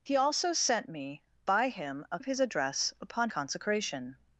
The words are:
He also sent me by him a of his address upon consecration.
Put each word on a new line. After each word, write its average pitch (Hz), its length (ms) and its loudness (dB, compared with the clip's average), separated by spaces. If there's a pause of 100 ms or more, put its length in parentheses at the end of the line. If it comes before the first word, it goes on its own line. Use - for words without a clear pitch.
He 277 140 0
also 294 340 4
sent 254 380 2
me 143 320 -8 (240)
by 220 240 4
him 147 420 -6
a 175 80 -4
of - 80 -10
his 262 160 -2
address 143 600 0
upon 233 280 -2
consecration. 143 880 -2 (240)